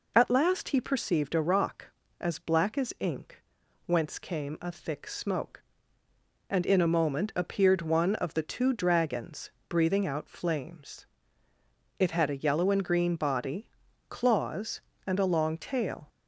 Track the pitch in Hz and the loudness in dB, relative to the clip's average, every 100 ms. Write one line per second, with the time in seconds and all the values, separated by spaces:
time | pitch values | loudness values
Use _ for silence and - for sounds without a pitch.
0 | _ 226 240 254 339 370 - 262 - 269 | _ 2 4 4 2 0 -2 -2 0 -4
1 | - 160 147 165 156 190 123 - - _ | 0 -2 0 0 2 2 0 -6 -20 _
2 | _ _ 170 - - 160 202 - 254 - | _ _ -6 -4 0 2 2 -2 -4 -4
3 | 190 135 - - _ _ _ _ - 170 | -4 -4 -10 -20 _ _ _ _ 0 0
4 | 156 - - 165 143 151 180 - - 147 | 0 -6 -6 -6 -4 -6 -8 -6 -6 -6
5 | - - - 185 - - _ _ _ _ | -8 -8 -2 -2 -4 -12 _ _ _ _
6 | _ _ _ _ _ 190 170 190 170 165 | _ _ _ _ _ 0 2 4 4 2
7 | 160 139 214 - 170 - 190 185 160 160 | 2 0 -2 -4 -4 2 4 4 2 2
8 | 175 208 165 - 151 - 254 233 180 170 | 2 0 -2 -2 -4 -2 -2 0 2 2
9 | 160 120 110 - - _ _ 170 165 196 | 2 -4 -8 -14 -16 _ _ 2 4 2
10 | 185 139 - - 175 156 127 - - - | 0 -4 -8 -6 -2 -2 -4 -14 -18 -18
11 | - _ _ _ _ _ _ _ _ _ | -20 _ _ _ _ _ _ _ _ _
12 | 180 165 143 139 143 156 190 196 185 175 | 0 2 0 2 0 2 2 0 2 0
13 | 175 170 147 131 131 170 - _ _ _ | 2 0 0 0 -2 -8 -10 _ _ _
14 | _ - 247 196 117 147 220 - _ _ | _ 0 2 2 0 -4 -8 -10 _ _
15 | - 185 190 165 156 160 - 262 180 - | -2 0 2 2 0 -2 -4 -2 -2 -6
16 | - _ | -12 _